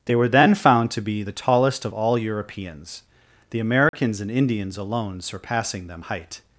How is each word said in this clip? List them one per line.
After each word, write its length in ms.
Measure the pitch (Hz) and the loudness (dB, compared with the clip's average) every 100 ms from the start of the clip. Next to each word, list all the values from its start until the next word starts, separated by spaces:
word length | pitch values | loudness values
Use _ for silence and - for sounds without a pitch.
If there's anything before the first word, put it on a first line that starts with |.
They 100 | - | 0
were 140 | 120 120 | 2 4
then 260 | 131 151 | 6 6
found 360 | 202 139 117 117 | 6 6 4 2
to 100 | - | -4
be 220 | 104 107 | -4 -6
the 100 | 101 | -6
tallest 520 | - - 123 131 131 | -4 2 4 4 0
of 100 | 110 | -8
all 260 | 107 113 120 | -2 0 0
Europeans, 840 | 110 107 101 - 92 76 82 - _ _ _ _ _ | -2 -6 -8 -10 -12 -12 -16 -20 _ _ _ _ _
the 100 | 117 | -4
Americans 600 | 113 127 147 - 123 101 | 0 4 4 2 -2 -2
and 100 | 104 | -4
Indians 480 | 123 135 110 95 98 | 0 0 0 -4 -8
alone 440 | 98 117 104 92 | -6 -4 -6 -10
surpassing 680 | - 95 - 117 107 98 90 | -12 -14 -4 -2 -2 -8 -10
them 140 | 85 | -14
height. 420 | - 98 85 - _ | -8 -10 -10 -20 _